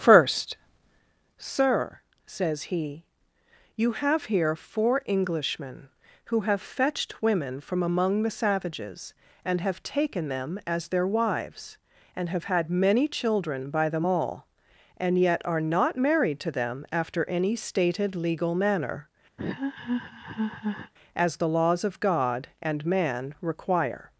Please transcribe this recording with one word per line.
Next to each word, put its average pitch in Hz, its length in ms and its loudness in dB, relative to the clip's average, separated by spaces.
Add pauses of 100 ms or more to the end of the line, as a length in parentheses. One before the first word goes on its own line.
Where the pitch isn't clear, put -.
First, - 560 8 (800)
sir," 240 600 0 (260)
says 160 380 -2 (100)
he, 156 300 -4 (720)
"you 226 160 2
have 294 340 0
here 165 300 2
four 233 500 -2
Englishmen, 151 840 -4 (360)
who 226 140 0
have 202 240 0
fetched - 580 -4
women 147 400 0
from 180 220 -2
among 185 400 0
the 220 80 -2
savages, 180 840 -4 (320)
and 180 160 0
have 185 220 -4
taken 277 440 -2
them 135 380 -4
as 170 220 -4
their 180 180 0
wives, 190 720 -2 (380)
and 175 140 -2
have 170 160 -4
had 170 260 0
many 196 360 4
children 165 600 -2
by 156 200 2
them 160 180 0
all, 170 420 0 (500)
and 180 220 2
yet 175 260 4
are 165 140 -2
not 170 380 2
married 262 420 2
to 165 140 -4
them 127 400 -4
after 165 360 -2
any 185 280 0
stated 190 580 0
legal 170 400 0
manner, 180 540 0 (2000)
as 175 220 0
the 170 100 0
laws 165 360 2
of 202 160 -6
God 131 480 0 (140)
and 151 240 -2
man 147 560 0
require. 165 800 -2